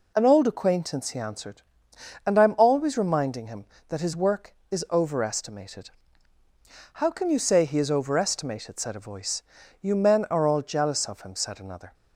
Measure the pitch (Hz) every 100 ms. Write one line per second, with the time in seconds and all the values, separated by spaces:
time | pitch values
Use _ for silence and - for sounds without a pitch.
0 | _ 214 240 302 240 - 190 180 165 139
1 | - 127 107 107 104 101 _ _ _ -
2 | - - - 202 214 - 233 277 302 254
3 | 190 156 139 127 110 110 98 _ _ 156
4 | 170 165 190 202 - _ _ 185 - 170
5 | 160 139 110 - - 104 98 - - _
6 | _ _ _ _ _ _ _ - - -
7 | 320 330 359 285 - 185 151 147 143 147
8 | 135 143 196 - 139 107 - - 123 101
9 | 104 98 - - _ - - _ 196 202
10 | 202 214 208 165 151 147 143 151 151 135
11 | - 101 98 92 - 101 98 90 87 _
12 | _